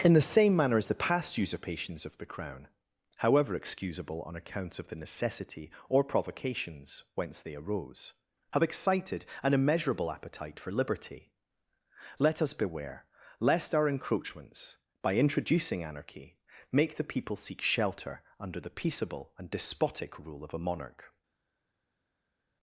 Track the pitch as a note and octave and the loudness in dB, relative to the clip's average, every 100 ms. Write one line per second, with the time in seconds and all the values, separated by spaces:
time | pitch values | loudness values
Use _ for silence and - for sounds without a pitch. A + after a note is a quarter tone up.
0 | F3 E3 - - G#3 F3+ C#3 A2+ - G#2 | 10 8 8 8 6 6 4 4 2 -2
1 | - F3 - - F#2+ E2+ - E2 - E2 | 0 0 0 0 -2 -2 -6 -6 -6 -6
2 | - - - - D#2 C2+ C#2+ _ _ _ | -8 -10 -12 -10 -10 -10 -16 _ _ _
3 | _ - A#2 C#3+ C3+ F2+ - - F#2+ E2 | _ 0 4 4 4 -2 -2 -2 -4 -6
4 | D#2 D#2+ - E2+ - G2+ F2+ - F2 D#2+ | -6 -6 -6 -10 -8 -8 -6 -8 -10 -8
5 | - - A#2 - F#2+ - D2+ - - C3 | 0 0 0 -2 -6 -10 -12 -18 0 2
6 | C#3+ G#2 F2+ - C3 A#2+ - D2+ C#2 - | 4 0 0 -6 -6 -6 -8 -8 -8 -8
7 | - - E2+ - E2 D2 D#2+ G#2 C2+ - | -6 -4 -2 -4 -6 -8 -4 -4 -4 -10
8 | - _ _ _ _ C#3+ E3 - - F#3+ | -10 _ _ _ _ 0 2 2 2 0
9 | F#3 F2+ - - C#3 C#3 C3+ E3 D#3 F#2+ | -2 -8 -8 -4 2 4 4 2 0 0
10 | E2 D2+ - - D#2 - - G#2+ A#2 G2+ | -2 -4 -10 -10 -10 -10 -4 -2 0 -2
11 | - - _ _ _ _ _ _ _ - | -4 -14 _ _ _ _ _ _ _ -20
12 | - - D3 D#3 D#3+ - G2 D#2+ C#2+ C2+ | -20 2 2 4 0 2 -2 -2 -8 -12
13 | _ _ - - A#2+ E3+ - D#3 D3+ C3+ | _ _ -20 0 2 4 2 2 2 0
14 | - G#2 - E2 C2 - - - _ _ | 0 -2 -2 -12 -12 -10 -10 -12 _ _
15 | - G2+ C#3+ C#3+ A#2 E3 - F#2 D#2+ D2 | 0 4 4 2 2 2 2 -2 -4 -8
16 | - - C#2 _ _ - _ C3 D#3+ - | -12 -18 -18 _ _ -20 _ 2 2 -2
17 | D3 B2+ - G#2 - G2+ - - G#2 - | -4 -4 -4 -6 -6 -4 -2 2 0 -2
18 | - - _ _ G2 E2+ - - E3+ - | -10 -12 _ _ -8 -8 -10 -4 0 0
19 | F2+ D2 C#2+ - F2+ F#2+ - - D3+ - | 0 -6 -12 -14 -6 0 0 2 -2 -2
20 | - - D#2 C#2+ D2 E2 F2 F2 B1+ - | -10 -12 -12 -12 -8 -4 -2 -4 -6 -12
21 | - _ _ _ _ _ _ _ _ _ | -20 _ _ _ _ _ _ _ _ _
22 | _ _ _ _ _ _ | _ _ _ _ _ _